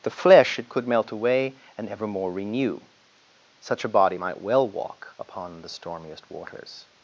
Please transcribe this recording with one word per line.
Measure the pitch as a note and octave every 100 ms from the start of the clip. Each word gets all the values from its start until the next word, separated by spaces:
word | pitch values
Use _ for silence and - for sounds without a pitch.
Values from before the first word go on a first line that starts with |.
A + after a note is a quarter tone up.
The | B2
flesh | - F3+ F#3 B2+ -
it | A#2
could | C3 A#2+
melt | A#2 A2
away | A2 A#2 C3 C3+ C3 - -
and | G#2+
evermore | G2+ G#2+ G2 F#2
renew. | F2+ G2+ A#2 B2+ D#2+ - _ _ _ _ _ _ _
Such | - B2
a | A#2
body | G#2+ F#2+ F2+
might | F2+ -
well | G2 C3 A#2+
walk | G2 - - - -
upon | - F#2+ F2+ E2
the | E2
stormiest | - E2+ E2+ D#2+ D#2 -
waters. | E2 D#2+ - - - - _